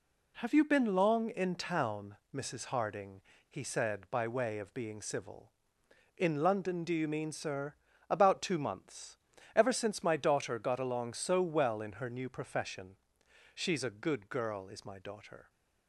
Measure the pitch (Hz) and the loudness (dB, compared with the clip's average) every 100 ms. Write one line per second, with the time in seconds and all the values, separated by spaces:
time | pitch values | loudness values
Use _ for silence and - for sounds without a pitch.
0 | _ _ _ - 233 294 302 285 233 185 | _ _ _ -8 4 4 6 4 4 6
1 | 202 226 226 - 185 175 - 175 120 104 | 6 4 0 -2 -2 -2 -2 0 0 -2
2 | 101 104 _ 135 - 123 - 131 107 104 | -10 -16 _ -8 -6 -10 -4 -2 -2 -4
3 | 98 95 _ _ _ 151 127 147 117 104 | -12 -16 _ _ _ -10 -6 -2 -2 -2
4 | - 127 113 127 117 107 98 135 110 107 | -4 -2 -2 -2 -2 -4 -8 -8 -8 -8
5 | - 120 95 107 - _ _ _ _ _ | -6 -8 -8 -18 -20 _ _ _ _ _
6 | _ - 175 147 165 196 185 180 165 165 | _ -2 0 4 2 2 -2 -4 -2 -2
7 | 156 151 156 151 160 139 143 - _ _ | 0 -2 -4 -6 -6 -4 -6 -12 _ _
8 | _ 180 196 185 - 170 127 95 - - | _ 6 6 6 0 0 0 -4 -10 -18
9 | - - _ - - - 226 240 220 - | -18 -20 _ -20 2 4 4 4 -2 0
10 | 175 156 160 143 135 117 131 127 131 123 | 0 2 4 2 0 -4 -2 -2 -2 -2
11 | 120 113 - 185 180 156 131 107 107 104 | -4 -6 2 2 4 4 2 0 -6 -8
12 | 127 123 127 - 127 135 104 - 95 95 | -8 -6 -8 -8 -4 -4 -4 -10 -14 -20
13 | _ _ _ - - - - 151 120 104 | _ _ _ -20 -20 -6 -2 0 -2 -4
14 | 160 135 101 135 113 104 95 107 101 98 | -2 -2 -4 -4 -4 -6 -10 -14 -14 -14
15 | 101 104 - - - _ _ _ | -14 -14 -16 -20 -20 _ _ _